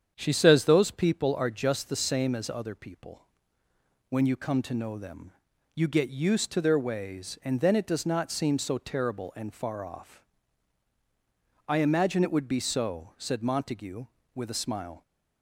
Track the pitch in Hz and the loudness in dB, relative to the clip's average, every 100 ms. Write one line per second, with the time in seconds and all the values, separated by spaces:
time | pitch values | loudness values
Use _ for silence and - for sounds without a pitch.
0 | _ - - 143 175 147 - 165 208 - | _ -8 -4 6 8 8 8 6 6 0
1 | 175 165 139 143 127 110 135 139 - - | 0 2 -2 0 -4 -2 -2 -2 -4 -4
2 | - 135 131 120 104 117 110 101 104 87 | -2 0 0 -2 -4 -8 -8 -12 -14 -16
3 | 90 85 _ _ _ _ _ _ _ _ | -18 -20 _ _ _ _ _ _ _ _
4 | _ 131 135 127 - 135 - 120 113 107 | _ 2 2 0 0 -2 0 -4 -4 -8
5 | 95 - 90 _ _ _ _ - 160 151 | -12 -14 -18 _ _ _ _ -2 2 2
6 | 131 135 170 214 - 185 156 156 123 107 | 0 -2 0 0 0 0 2 2 0 -6
7 | 98 95 92 - 135 131 170 214 - 160 | -8 -10 -12 -10 -4 2 4 2 0 -2
8 | 170 165 160 - 156 139 - 131 - 139 | 0 -2 -2 -2 0 0 0 -4 -4 -4
9 | 123 101 95 - 110 - 117 104 92 85 | -2 -4 -12 -10 -12 -8 -8 -6 -10 -12
10 | - - _ _ _ _ _ _ _ _ | -16 -20 _ _ _ _ _ _ _ _
11 | _ _ _ _ _ _ - 151 151 160 | _ _ _ _ _ _ -2 2 4 4
12 | 190 185 175 156 131 127 - 135 113 85 | 2 2 2 0 0 -4 -2 -2 -2 -6
13 | 82 _ - 123 117 135 - 110 101 98 | -14 _ -6 -2 0 -2 -4 -10 -8 -12
14 | 131 _ _ 127 113 107 - 104 87 82 | -14 _ _ -10 -6 -6 -6 -6 -8 -14
15 | _ _ _ _ | _ _ _ _